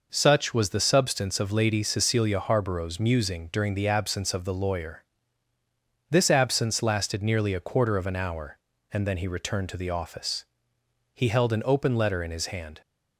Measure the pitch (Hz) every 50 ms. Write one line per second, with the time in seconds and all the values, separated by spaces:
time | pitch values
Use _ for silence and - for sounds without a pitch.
0 | _ _ - - - 147 147 143 - - - 120 107 95 - 104 - - - 139
1 | 131 127 - - 101 98 - - 107 95 104 110 110 113 107 107 107 - - 107
2 | - - - 120 110 107 101 95 - - 113 107 95 98 90 85 82 85 85 -
3 | 110 113 127 127 107 95 90 82 82 82 - 107 104 104 95 98 101 104 104 107
4 | 98 - - 104 95 - - 92 90 98 92 92 98 98 95 87 80 80 80 -
5 | _ _ _ _ _ _ _ _ _ _ _ _ _ _ _ _ _ _ _ _
6 | _ _ 147 180 190 - 160 135 131 120 - - 123 113 - - 117 113 107 104
7 | - - - 101 101 110 113 110 104 104 95 87 - - - 131 123 113 104 95
8 | 90 98 92 92 95 90 82 80 76 69 - _ _ _ _ _ _ _ - 104
9 | 101 101 95 87 90 92 87 87 - - - 101 95 90 - 90 92 90 87 85
10 | 85 - - - - - - - - _ _ _ _ _ _ _ _ _ _ _
11 | _ _ _ - 131 113 98 127 123 117 110 107 117 123 139 139 - 139 123 113
12 | 110 104 95 87 85 85 82 82 - - - 90 80 78 80 - _ _ _ _
13 | _ _ _